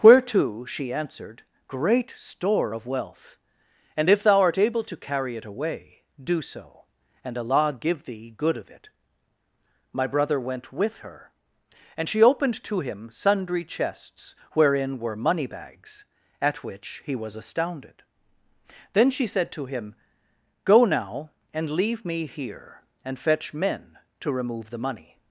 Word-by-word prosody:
whereto 220 - +9
she 130 0 -2
answered, 140 -6 -4 0.2
"Great 220 - +1
store 185 - +2
of 115 +1 -8
wealth, 130 0 -6 0.6
and 155 +3 +3
if 205 +1 +7
thou 205 -2 +7
art 185 -2 +4
able 225 +3 +3
to 170 - -6
carry 135 -4 -3
it 115 - -9
away, 140 +10 -7 0.2
do 170 +4 0
so 150 - -4 0.5
and 125 -2 -7
Allah 135 +5 +2
give 160 +2 -2
thee 115 -2 -11
good 155 +8 0
of - - -11
it" - - -21 1.0
My 130 0 -1
brother 145 +1 +1
went 130 0 -6
with 215 +3 -2
her - - -16 0.6
and 160 0 +1
she 220 0 +3
opened 255 0 +5
to 200 -4 0
him 115 -4 -8
sundry 180 - +1
chests - - -3 0.2
wherein 140 -3 +3
were 115 -2 -4
money 145 +5 +1
bags, 420 - -10 0.4
at - - +1
which - - -7
he 140 - -2
was 110 -3 -4
astounded; 160 - -4 0.9
then 230 +6 +6
she 265 -1 +3
said 185 -4 +2
to 145 - -3
him, 120 -6 -7 0.7
"Go 225 +5 +9
now 140 - -2 0.2
and 155 -1 -3
leave 215 +7 0
me 165 -2 -3
here, 140 -4 -10 0.2
and 130 -1 -7
fetch 155 0 +1
men 190 +6 -3 0.2
to 150 - -2
remove 120 -4 -4
the 120 +2 -7
money." 135 -5 -7
150 Hz, 150 wpm, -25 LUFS, 125-195 Hz, 1.0 s, whereto